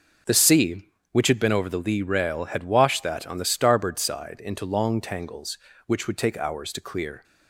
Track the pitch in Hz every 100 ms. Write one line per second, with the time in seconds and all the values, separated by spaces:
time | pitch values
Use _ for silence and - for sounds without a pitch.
0 | _ _ - 117 - 160 92 92 - _
1 | _ 120 120 120 113 104 92 87 92 104
2 | 95 98 85 78 87 92 87 113 117 -
3 | 85 78 - 90 90 - 123 117 95 87
4 | - 71 78 85 104 98 95 101 113 113
5 | - 92 85 73 76 - _ _ - 113
6 | - 95 113 - 76 78 73 - - 92
7 | 76 67 _ _